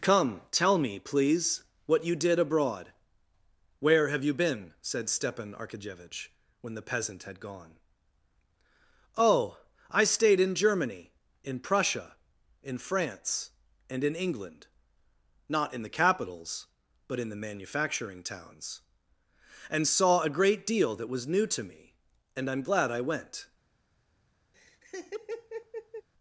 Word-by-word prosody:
"Come, 195 0 +4
tell 190 +2 +5
me, 120 -10 -2
please, 150 - +1 0.2
what 160 +1 +3
you 170 +1 0
did 170 +1 +3
abroad? 150 -7 0 0.9
Where 155 +1 +6
have 145 -1 -2
you 150 0 +2
been?" 130 - -1
said - - -4
Stepan 105 -4 -2
Arkadyevitch, 105 -6 -11 0.3
when 120 -2 -10
the 110 - -9
peasant 105 -5 -4
had 95 -1 -14
gone. 95 -6 -15 1.4
"Oh, 230 - +4 0.3
I 215 - +6
stayed 210 -1 +6
in 185 0 +3
Germany, 180 - +1 0.3
in 130 -2 -7
Prussia, 195 +7 0 0.5
in 130 -2 -7
France, 165 - -2 0.4
and 130 +1 -4
in 145 +1 +1
England, 130 - -6 0.8
not 150 -1 -1
in 120 -3 -8
the 110 +8 -11
capitals, 90 - +1 0.4
but 125 - -4
in 120 - -4
the 105 - -9
manufacturing 105 - -5
towns, - - -10 0.9
and 155 0 +1
saw 180 +3 +6
a 155 - +1
great 195 +6 +3
deal 210 - +2
that 115 - -8
was 130 +1 -5
new 200 +6 +2
to 120 - -1
me. 90 - -21 0.4
And 130 0 -3
I'm 135 0 -3
glad 190 -8 +2
I 120 +1 -3
went." 280 - -6
145 Hz, 130 wpm, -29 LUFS, 110-180 Hz, 1.4 s, Where